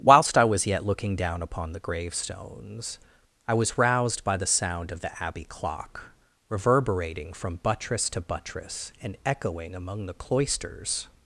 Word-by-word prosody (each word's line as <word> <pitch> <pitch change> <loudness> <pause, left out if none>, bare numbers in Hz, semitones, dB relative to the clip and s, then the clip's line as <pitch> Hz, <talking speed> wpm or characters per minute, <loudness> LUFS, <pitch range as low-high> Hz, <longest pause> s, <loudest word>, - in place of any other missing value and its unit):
Whilst 140 +4 +10
I 115 - +10
was 105 -4 +3
yet 100 -1 0
looking 100 0 -1
down 85 -2 -2
upon 85 -1 -7
the - - -9
gravestones 90 +5 -6 0.5
I 115 - +2
was 115 -1 +2
roused 120 -1 +4
by 100 - +2
the 95 0 -3
sound 85 -3 +3
of 85 0 -9
the - - -6
abbey - - -6
clock, - - -8 0.4
reverberating 100 - +2
from 85 -3 -7
buttress - - 0
to - - -4
buttress - - -7
and 95 - -8
echoing 90 -11 -3
among 95 +2 -8
the 90 - -9
cloisters. 140 0 -1
100 Hz, 155 wpm, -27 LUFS, 85-115 Hz, 0.5 s, Whilst